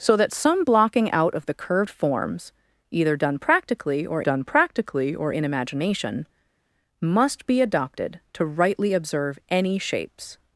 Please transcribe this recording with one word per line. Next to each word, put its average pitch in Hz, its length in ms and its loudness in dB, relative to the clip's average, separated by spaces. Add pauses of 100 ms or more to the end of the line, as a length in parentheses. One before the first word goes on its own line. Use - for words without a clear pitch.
So 220 140 4
that 208 180 2
some 349 300 2
blocking 220 480 4
out 160 240 2
of 156 100 -6
the 147 80 -4
curved - 380 -2
forms, 131 600 -2 (360)
either 156 260 2
done 143 220 0
practically 165 680 0
or 160 200 -4
done 135 240 0
practically 156 680 0
or 151 220 -4
in 156 100 -2
imagination, 143 840 -4 (760)
must 208 460 0
be 254 160 2
adopted 147 600 -2 (120)
to 170 120 -2
rightly 185 500 0
observe 143 440 -2 (120)
any 185 260 0
shapes. - 600 -8 (160)